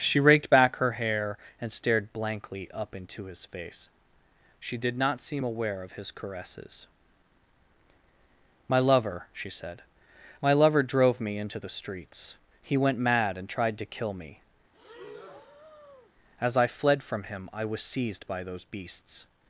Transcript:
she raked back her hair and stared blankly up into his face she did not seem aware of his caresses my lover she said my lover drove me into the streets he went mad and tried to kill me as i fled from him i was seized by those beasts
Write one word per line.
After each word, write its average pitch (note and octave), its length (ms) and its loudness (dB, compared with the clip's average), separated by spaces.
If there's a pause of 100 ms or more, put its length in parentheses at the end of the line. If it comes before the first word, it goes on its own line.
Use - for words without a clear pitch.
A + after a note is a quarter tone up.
she - 160 2
raked D3 300 8
back C3 280 8
her B2+ 160 2
hair G#2+ 440 -2 (240)
and A2+ 140 -4
stared A2 400 2
blankly G#2+ 600 -6
up G#2 220 -6
into F#2+ 300 -10
his F2+ 180 -10
face - 460 -12 (680)
she - 200 -8
did B2 180 0
not C3+ 260 0
seem C#3 220 -2
aware A2+ 400 -2
of F#2 120 -14
his - 180 -8
caresses - 720 -10 (1800)
my C3 100 4
lover B2 460 4 (100)
she - 160 -10
said - 320 -10 (600)
my C#3+ 100 4
lover D3+ 320 6
drove B2+ 380 4
me G#2 160 -4
into G#2 220 -6
the F#2+ 100 -10
streets - 680 -8 (260)
he - 140 -2
went C3+ 220 2
mad A#2 400 2
and F#2 100 -10
tried A2+ 300 0
to G#2+ 80 -6
kill G#2+ 260 -6
me E2 300 -12 (2000)
as B2 160 2
i A#2+ 80 6
fled C#3+ 380 0
from G#2 200 -6
him F#2+ 300 -10
i G#2+ 100 -6
was G#2+ 200 -4
seized A#2 420 -4
by F#2 160 -6
those F2+ 220 -8
beasts - 640 -10 (220)